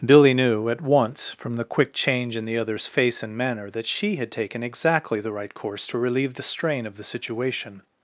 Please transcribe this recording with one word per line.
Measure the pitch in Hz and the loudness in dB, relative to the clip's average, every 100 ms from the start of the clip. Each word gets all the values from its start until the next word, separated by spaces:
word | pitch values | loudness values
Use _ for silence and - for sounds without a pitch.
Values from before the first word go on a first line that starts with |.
Billy | 120 147 139 | 10 10 10
knew, | 127 127 107 113 | 6 2 2 0
at | 117 | -2
once, | 143 143 113 143 - - | 2 4 4 -2 -6 -8
from | 135 | -8
the | 117 | -6
quick | 120 - 127 | -2 0 0
change | - - 127 120 | 0 0 0 -2
in | 113 | -6
the | 110 117 | -2 -2
other's | 110 107 - | -2 -4 -2
face | - 123 - | 0 2 0
and | 107 110 | -6 -4
manner, | 127 113 101 | -4 -4 -6
that | 113 | -6
she | 113 - 208 | -4 -2 -2
had | 175 113 | -2 -4
taken | - 104 117 | -4 -4 -4
exactly | 120 120 160 160 - 110 | -6 0 2 0 0 -4
the | 107 | -2
right | 104 104 | -6 -8
course | - 110 101 - | -8 -6 -6 -4
to | 120 | -2
relieve | 123 123 135 127 | 0 0 -2 -4
the | |
strain | - - 165 139 110 | -6 -2 -2 -2 -6
of | 101 | -8
the | |
situation. | 104 120 - 113 127 120 117 98 _ _ | -8 -6 -6 -4 -2 -4 -8 -16 _ _